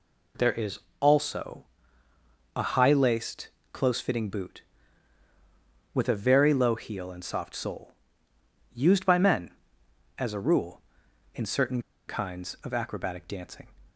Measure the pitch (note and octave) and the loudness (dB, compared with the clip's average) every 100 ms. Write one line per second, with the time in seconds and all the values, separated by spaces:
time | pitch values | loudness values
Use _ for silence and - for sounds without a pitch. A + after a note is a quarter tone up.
0 | _ _ _ - B2 A#2 G#2+ - _ _ | _ _ _ 0 2 2 -4 -6 _ _
1 | C#3+ D3 - - - - - _ _ _ | 4 4 2 -8 -8 -14 -18 _ _ _
2 | _ _ _ _ _ G#2+ G#2 - C3 C#3+ | _ _ _ _ _ -6 -2 4 6 6
3 | B2+ A#2 - - - _ _ - C3 A#2+ | 4 2 -4 -12 -18 _ _ -2 0 0
4 | - A#2+ G#2+ G2+ F2+ - _ _ _ _ | -4 -4 -2 -4 -8 -12 _ _ _ _
5 | _ _ _ _ _ _ _ _ _ C#3 | _ _ _ _ _ _ _ _ _ -2
6 | A#2 G#2 A2 C3 D3 C#3 B2 A2+ - G2 | 0 0 4 4 4 4 2 0 -4 -8
7 | F#2 F2+ - F#2+ E2+ - G#2+ F2 - _ | -8 -10 -6 -6 -6 -6 -6 -8 -14 _
8 | _ _ _ _ _ _ _ A#2 D3 F#3+ | _ _ _ _ _ _ _ 0 4 4
9 | - F3+ F#3+ A#2 F2+ _ _ _ _ _ | 4 4 4 2 -4 _ _ _ _ _
10 | _ - B2 G#2 A2+ E3 F2 - _ _ | _ -6 -4 -2 2 2 0 -12 _ _
11 | _ _ _ - A2 - C3 B2+ - _ | _ _ _ -8 -4 -2 0 -2 -6 _
12 | - - F#2+ F2+ F2+ - B2 B2 A2 G2 | -10 -6 -6 -8 -10 -12 -6 -6 -4 -6
13 | F#2 F2+ - F#2+ F2 - - - - | -6 -8 -8 -10 -10 -14 -20 -20 -20